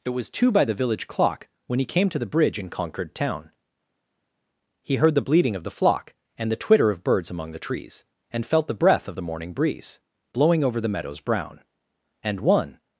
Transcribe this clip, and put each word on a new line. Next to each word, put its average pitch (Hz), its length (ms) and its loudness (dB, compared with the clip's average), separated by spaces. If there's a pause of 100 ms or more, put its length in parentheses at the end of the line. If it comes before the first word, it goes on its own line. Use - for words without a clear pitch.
It - 60 -4
was 123 200 -4
two 247 220 2
by 180 140 4
the 110 80 0
village 113 340 -2
clock, 107 400 -2 (200)
When 123 100 -2
he 131 80 0
came 190 240 0
to 147 100 -4
the 123 60 -2
bridge 127 320 2
in 92 140 -8
Concord 85 420 -6
town. 82 380 -6 (1300)
He 139 140 -2
heard 151 180 4
the 139 80 2
bleating 135 340 2
of 85 80 -6
the 95 80 -8
flock, - 420 -2 (240)
And 110 140 -2
the 110 60 0
twitter 139 320 4
of 90 140 -2
birds 101 260 2
among 80 220 -6
the 80 80 -10
trees, - 440 -8 (280)
And 117 140 -4
felt 160 220 2
the 107 140 -6
breath 160 280 4
of 87 80 -10
the 90 80 -6
morning 82 300 -6
breeze 135 460 -4 (340)
Blowing 156 300 4
over 117 180 0
the 107 80 -2
meadows 73 300 -4
brown. 95 420 -4 (640)
And 101 180 -4
one 107 380 2 (200)